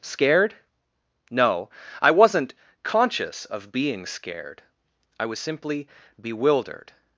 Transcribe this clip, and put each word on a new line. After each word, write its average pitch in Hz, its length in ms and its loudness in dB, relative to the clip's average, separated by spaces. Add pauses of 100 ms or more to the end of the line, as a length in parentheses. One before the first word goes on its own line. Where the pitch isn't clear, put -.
Scared? 165 540 2 (720)
No, 113 400 2 (320)
I 143 100 6
wasn't 170 420 4 (300)
conscious - 640 -2
of 101 260 -10
being 127 340 -4
scared. 82 580 -14 (560)
I 113 60 -2
was 113 140 -8
simply 151 500 -8 (340)
bewildered. 117 720 -2 (240)